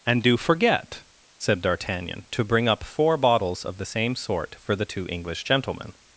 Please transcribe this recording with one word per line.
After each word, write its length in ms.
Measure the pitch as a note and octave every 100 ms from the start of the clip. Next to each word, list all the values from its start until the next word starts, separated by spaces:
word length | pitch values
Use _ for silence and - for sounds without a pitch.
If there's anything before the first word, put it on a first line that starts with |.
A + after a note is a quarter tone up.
"And 180 | - A#2+
do 140 | A#2+ A#2+
forget," 640 | - E3 A#3 E3+ - - - _ _ _
said 220 | - G2
D'Artagnan, 640 | F#2 F2 - F2+ F2 - -
"to 120 | -
bring 240 | G#2+ A2+ A#2
up 160 | G#2+
four 340 | - - D#3 D#3+
bottles 480 | C3 A#2 F#2 F2+
of 140 | - F#2+
the 80 |
same 300 | A#2 A2+ A#2 B2
sort 400 | - F#2 - -
for 160 | - G2+
the 100 | G#2+
two 200 | - F2+
English 360 | F2 E2+ E2
gentlemen." 500 | - C3+ A#2 E2+ - - _